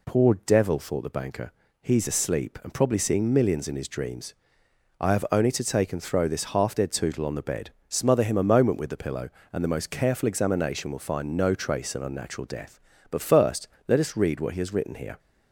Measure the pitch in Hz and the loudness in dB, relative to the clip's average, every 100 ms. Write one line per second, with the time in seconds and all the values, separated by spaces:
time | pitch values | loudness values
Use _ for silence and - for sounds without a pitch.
0 | - 127 127 98 - 107 101 73 - 71 | 0 4 6 4 4 4 4 0 -2 -6
1 | 62 67 65 - 58 _ _ _ - 120 | -6 -6 -8 -10 -12 _ _ _ 0 0
2 | - - - 80 65 - - - 135 104 | 2 -4 0 0 -2 -10 -14 0 0 2
3 | - 98 110 135 113 78 69 69 65 - | 0 0 2 2 2 0 -2 -8 -8 -6
4 | 64 62 - _ _ _ _ _ _ _ | -6 -8 -14 _ _ _ _ _ _ _
5 | 90 101 - 107 117 - 123 110 95 87 | 0 2 2 2 2 0 0 0 0 -2
6 | - 92 82 78 - 101 104 - 98 - | -2 0 0 -2 -2 0 0 0 -2 0
7 | 82 78 76 73 69 58 - _ _ - | -2 -2 -4 -4 -6 -8 -8 _ _ -2
8 | 120 123 110 104 98 117 120 - 76 73 | 2 4 2 2 4 6 4 0 -6 -8
9 | - 65 62 _ _ 85 85 80 - - | -6 -6 -8 _ _ -4 -2 -2 -4 -2
10 | 127 127 127 98 98 92 76 71 73 69 | 0 0 -2 0 0 2 0 -4 -8 -8
11 | - 73 73 85 95 95 - 69 65 - | -6 -4 -2 0 2 0 -2 -4 -4 -6
12 | 67 67 60 - 65 60 - _ _ _ | -6 -8 -10 -10 -10 -10 -12 _ _ _
13 | _ 82 - 156 73 62 - _ - 123 | _ -6 4 6 6 0 -14 _ 0 0
14 | 156 110 92 73 78 87 90 101 - - | 2 2 0 2 -4 -4 -2 -2 -4 -8
15 | 57 - _ _ _ | -12 -14 _ _ _